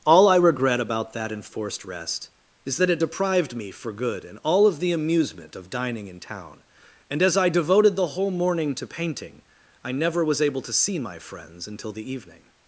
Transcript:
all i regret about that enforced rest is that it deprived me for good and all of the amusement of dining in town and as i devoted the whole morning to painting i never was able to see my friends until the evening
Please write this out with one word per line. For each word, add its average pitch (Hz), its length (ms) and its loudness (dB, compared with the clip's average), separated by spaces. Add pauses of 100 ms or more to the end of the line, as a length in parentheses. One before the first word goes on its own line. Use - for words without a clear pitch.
all 180 240 8
i 185 100 6
regret 135 420 4
about 113 340 -4
that 110 180 -6
enforced 104 540 -8
rest 87 440 -8 (360)
is 135 120 -4
that 180 120 2
it 165 100 0
deprived 175 560 0
me 107 180 -8
for 113 200 -10
good 104 320 -4
and 87 220 -16
all 185 200 4
of 170 140 4
the 175 140 0
amusement 151 640 -2
of 92 120 -12
dining 120 380 -4
in 90 140 -14
town 90 420 -12 (480)
and 147 100 -2
as 185 160 4
i 185 120 4
devoted 175 480 4
the 165 180 -2
whole 196 160 -2
morning 175 440 0
to 123 120 -8
painting 135 560 -8 (400)
i 127 80 -6
never 160 320 0
was 151 180 0
able 135 200 0
to 117 120 -10
see 190 260 -2
my 95 200 -8
friends 85 480 -14
until 107 240 -8
the 110 180 -10
evening 113 400 -12 (180)